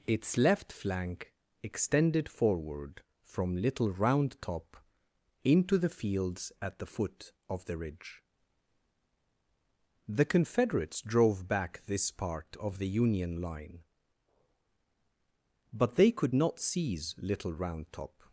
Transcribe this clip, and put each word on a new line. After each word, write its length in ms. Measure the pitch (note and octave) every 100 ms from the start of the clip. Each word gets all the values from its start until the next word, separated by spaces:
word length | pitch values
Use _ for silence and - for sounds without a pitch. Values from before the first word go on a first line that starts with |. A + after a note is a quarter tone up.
| -
Its 300 | A2 - -
left 340 | C#3 G3 -
flank 640 | - G2+ F#2 F2+ F2 - _ _ _
extended 640 | A2 - - D3 E3 D#3 D3+
forward 720 | - A2+ F2 D2+ D2 C#2+ - _ _
from 340 | - - F2+
Little 360 | F2+ A#2 - A2+
Round 440 | F2+ A2 C#3 C#3+ -
Top 360 | - E2 - - _ _ _ _ _ _
into 340 | C3 E3+ F#3 F#3+
the 120 | E3+
fields 640 | - G#2 G2 F#2 F2+ - _
at 180 | G2 -
the 60 |
foot 460 | G2+ - G2 _ - _ -
of 160 | F#2
the 120 | - E2
ridge. 440 | D#2+ D#2+ - - _ _ _ _ _ _ _ _ _ _ _ _ _ _ _ _ _ _ -
The 180 | G#2+
Confederates 760 | D3+ F3 E3 - B3 B2+ D#2 -
drove 460 | A2 A#2 A2+ F#2+ F#2
back 380 | G2+ F2+ -
this 260 | - G2+ -
part 460 | - F#2 D#2+ - -
of 200 | G#2 F#2+
the 80 | F#2+
Union 540 | G#2 A#2+ G2+ F2 E2+
line. 420 | F2 D#2 D#2 E2+ _ _ _ _ _ _ _ _ _ _ _ _ _ _ _ _ _ _ _
But 240 | A2 A#2+
they 160 | - A3
could 240 | - C#3+
not 260 | B2+ D#3+ -
seize 560 | - F3+ D#3 E2+ D#2+ -
Little 340 | F#2 G2 F#2
Round 380 | D#2+ F2+ D#2+ D2+
Top. 300 | - C#2+ _ -